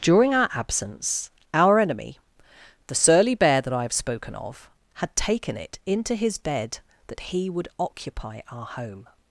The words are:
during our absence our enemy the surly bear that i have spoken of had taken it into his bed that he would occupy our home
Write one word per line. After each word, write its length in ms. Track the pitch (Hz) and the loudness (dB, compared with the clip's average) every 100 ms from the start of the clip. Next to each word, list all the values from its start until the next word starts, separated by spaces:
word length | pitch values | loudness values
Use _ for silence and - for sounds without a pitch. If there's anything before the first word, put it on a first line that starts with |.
during 320 | - 185 262 | 6 6 6
our 160 | 262 - | 2 0
absence 720 | 123 - - 202 214 - - - _ _ | -4 -4 -6 -6 -8 -6 -6 -8 _ _
our 260 | 156 185 208 | 2 6 6
enemy 380 | 196 110 - - _ _ _ - - _ - | 2 -2 -8 -16 _ _ _ -20 -20 _ -8
the 80 | |
surly 400 | 127 - 165 226 | 2 6 8 6
bear 260 | 247 160 135 | 4 4 4
that 100 | 127 | 2
i 120 | 123 | -4
have 100 | 120 | -2
spoken 400 | - - 117 - | -4 -4 -6 -8
of 340 | 104 104 113 - _ _ | -12 -12 -14 -20 _ _
had 200 | - - | -8 -4
taken 400 | - - 233 - | -2 0 -2 -4
it 220 | 107 - - | -8 -12 -12
into 300 | - 202 226 | -4 -4 -2
his 240 | 226 226 196 | -2 -2 -2
bed 400 | - 139 113 - _ _ | -4 -4 -4 -10 _ _
that 140 | - - | -18 -14
he 320 | - 180 185 | -6 -4 -4
would 160 | 175 170 - | -6 -8 -6
occupy 640 | 175 - - - 110 110 - | -6 -6 -10 -10 -10 -14 -14
our 140 | 120 | -14
home 420 | 117 - 117 98 - _ _ | -12 -10 -10 -12 -18 _ _